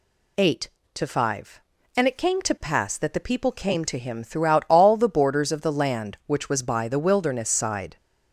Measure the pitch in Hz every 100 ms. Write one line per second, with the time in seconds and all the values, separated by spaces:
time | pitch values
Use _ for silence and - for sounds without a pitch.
0 | _ _ _ - 190 131 - _ _ -
1 | 147 143 113 101 - - _ _ _ -
2 | 254 254 349 370 - - 151 139 98 -
3 | 151 175 - 247 - - 190 170 156 135
4 | 127 113 117 156 160 156 - 165 202 220
5 | 233 156 139 143 147 156 160 147 143 120
6 | 107 - - 143 - 139 127 117 113 139
7 | 170 202 160 123 110 - 113 104 95 -
8 | _ _ _